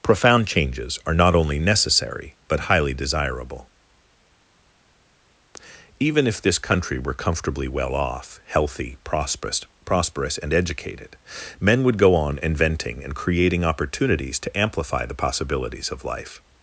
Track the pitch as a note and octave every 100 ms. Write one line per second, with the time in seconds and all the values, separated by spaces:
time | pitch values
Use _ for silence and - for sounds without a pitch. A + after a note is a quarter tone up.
0 | - G#2 B2 A#2+ G#2 F#2 C#2 B1 A#1+ -
1 | - D#2+ F2 E2+ D#2 D2 E2+ A2 - -
2 | A1+ - C#2 _ _ D2 - F#2 C#2+ C2
3 | C#2 D2+ C#2 B1+ B1 C2+ - _ _ _
4 | _ _ _ _ _ _ _ _ _ _
5 | _ _ _ _ _ - - - - _
6 | D3 D3+ B2+ G#2+ F#2+ F2 - F#2 - B1+
7 | C2+ C2 - D#2+ - C#2 C2 C2+ B1+ C2+
8 | C2+ B1+ - - - D#2+ D2 - A#1+ C2+
9 | - D#2 C#2+ - A1 - - _ - F#2
10 | E2+ - C#2 - D2+ D#2+ F2 D2+ - -
11 | - - - - - - F#2+ A#2+ B2+ G#2
12 | F#2+ F2 D2 C#2 D#2+ D2+ D#2+ D#2 - A#1+
13 | C#2 D#2 - F2 F2+ F2 E2+ D#2+ D2 -
14 | C3+ E2 C2+ - - G2 A2 - - B1
15 | A#1+ B1+ B1+ - C2+ C#2 A#1+ - - C2+
16 | B1+ A#1 - - _ _